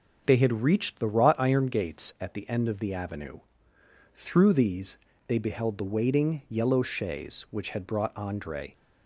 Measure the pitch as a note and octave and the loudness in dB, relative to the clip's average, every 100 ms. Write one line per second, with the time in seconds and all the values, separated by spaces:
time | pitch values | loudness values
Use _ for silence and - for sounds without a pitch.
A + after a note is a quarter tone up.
0 | _ _ - B2+ C3 A2 B2+ G3+ - _ | _ _ 2 4 4 2 2 2 0 _
1 | A2 A2 C3 D#3 C3 C3+ C3 B2 E2+ D2+ | 0 4 4 4 2 2 2 0 -2 -2
2 | - - F#2 G#2 - A#2+ A#2 G2+ G#2 F#2 | -2 -2 -10 -8 -4 -2 -2 -2 -4 -4
3 | F2+ D#2 C#2+ C#2+ _ _ _ _ _ _ | -6 -8 -10 -14 _ _ _ _ _ _
4 | _ - - E3+ G3+ D3+ A2 F#2 F#2+ - | _ -20 2 6 6 6 2 0 -6 -8
5 | _ _ - A#2 G#2+ G2+ A#2 G#2 G2 G#2+ | _ _ -4 -2 -2 -4 -4 -4 -4 0
6 | A#2+ C#3+ D3+ D#3 - A2 A#2+ C3 B2+ - | 2 2 0 -2 -4 -2 2 2 0 -4
7 | F#2+ C#2+ - - - A2 - G#2 F2+ G#2+ | -6 -6 -8 -10 -8 -8 -6 -8 -4 -4
8 | G#2+ - G2+ G2+ E2 D2 C#2 _ _ _ | -4 -4 -6 -6 -6 -8 -10 _ _ _